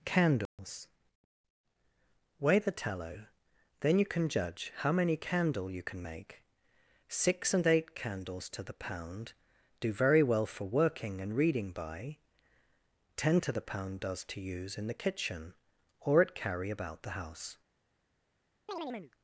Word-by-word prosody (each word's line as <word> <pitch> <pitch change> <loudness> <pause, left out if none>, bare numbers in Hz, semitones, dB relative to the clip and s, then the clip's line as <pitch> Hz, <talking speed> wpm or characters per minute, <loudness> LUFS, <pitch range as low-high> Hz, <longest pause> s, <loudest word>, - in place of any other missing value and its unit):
Candles. 130 - +2 1.5
Weigh 155 +8 +6
the 205 -1 -1
tallow, 105 - -7 0.5
then 160 +7 +5
you 200 - +5
can 170 -4 0
judge 85 - -3
how 145 - +2
many 175 -1 +3
candle 155 - 0
you 90 -1 -8
can 90 -1 -8
make, 80 -2 -12 0.6
six 180 +1 +2
and 180 -3 +3
eight 160 0 +5
candles 95 -5 -7
to - - -7
the - - -11
pound 90 +6 -9 0.5
do 115 -2 0
very 135 +8 +7
well 110 -5 +3
for 100 - -8
working 115 -5 +1
and 105 +3 -5
reading 125 - +2
by, 85 - -8 1.0
ten 160 +5 +4
to 145 - -2
the 110 - -3
pound 95 -1 -7
does 95 -1 -4
to 100 - -8
use 95 +1 -7
in 105 - -5
the 115 - -4
kitchen 90 - -3 0.5
or 145 +4 +7
at 185 - +3
carry 95 0 -3
about 105 - -7
the - - -8
house. - - -8
110 Hz, 140 wpm, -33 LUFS, -, 1.5 s, very